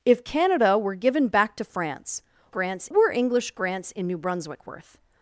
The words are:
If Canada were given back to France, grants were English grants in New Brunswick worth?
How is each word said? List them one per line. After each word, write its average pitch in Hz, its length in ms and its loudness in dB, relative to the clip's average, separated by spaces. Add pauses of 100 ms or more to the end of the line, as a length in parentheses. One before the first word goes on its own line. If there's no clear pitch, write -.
If 240 200 6
Canada 285 560 2
were 196 160 -4
given 254 320 2
back 208 300 2
to 220 60 -8
France, - 600 -8 (260)
grants 185 440 -6
were 427 180 4
English 247 420 0
grants 185 400 -6
in 185 140 -6
New 180 120 -4
Brunswick 156 480 -8
worth? - 320 -18 (220)